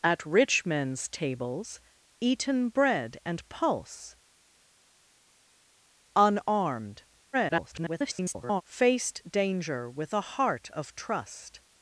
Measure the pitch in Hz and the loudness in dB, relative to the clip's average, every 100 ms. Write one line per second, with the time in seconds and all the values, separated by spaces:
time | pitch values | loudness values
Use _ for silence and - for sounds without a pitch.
0 | 170 170 156 180 269 - 180 151 135 131 | 2 2 4 4 6 4 2 0 0 -4
1 | - - 147 127 123 135 226 - - _ | -6 -4 -4 -2 -4 -4 -8 -14 -18 _
2 | _ _ 240 262 - 262 247 262 277 185 | _ _ 0 2 2 2 2 4 4 2
3 | 117 - 170 170 - - 330 135 - - | -2 -6 -4 -4 -6 -2 0 0 -4 -16
4 | - - _ _ _ _ _ _ _ _ | -16 -20 _ _ _ _ _ _ _ _
5 | _ _ _ _ _ _ _ _ _ _ | _ _ _ _ _ _ _ _ _ _
6 | _ 196 208 202 - 214 175 120 104 110 | _ 6 6 4 2 2 0 -2 -6 -10
7 | - _ _ 269 185 165 - - 165 165 | -20 _ _ 0 2 0 -2 -6 -4 -2
8 | 277 - 185 - 123 196 - - 247 247 | -4 -2 -4 -4 -2 -2 -4 2 4 4
9 | - - 170 202 196 185 156 127 120 135 | -2 -8 -4 0 0 -2 -2 -4 -6 -6
10 | 156 208 - - 262 131 - 151 147 - | -2 -2 -4 0 0 0 -4 -8 -8 -10
11 | - 196 - - - - _ _ | -4 -4 -6 -16 -18 -20 _ _